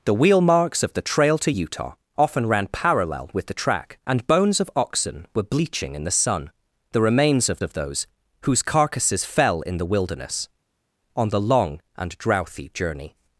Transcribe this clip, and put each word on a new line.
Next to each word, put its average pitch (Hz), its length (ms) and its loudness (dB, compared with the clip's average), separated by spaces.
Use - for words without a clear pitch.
The 110 100 2
wheel 185 260 6
marks 170 400 4
of - 120 -4
the 90 80 -4
trail 151 380 2
to - 120 -2
Utah 85 460 -6
often 139 300 2
ran 101 200 0
parallel 85 680 -2
with 92 140 -2
the - 60 -8
track, - 540 -4
and 127 200 0
bones 196 340 4
of 185 140 -4
oxen - 600 -4
were 104 80 2
bleaching 135 520 -4
in 76 100 -6
the 87 60 -2
sun, 80 400 -2
the 113 80 4
remains 127 480 4
of 95 120 -2
of 92 120 -4
those 73 340 -6
"whose 127 200 2
carcasses - 600 0
fell 104 380 2
in 90 160 -6
the 87 80 -2
wilderness" 85 640 -4
on 113 140 0
the 104 120 0
long 101 400 2
and 87 200 -8
drouthy 92 540 -2
journey. 78 440 -6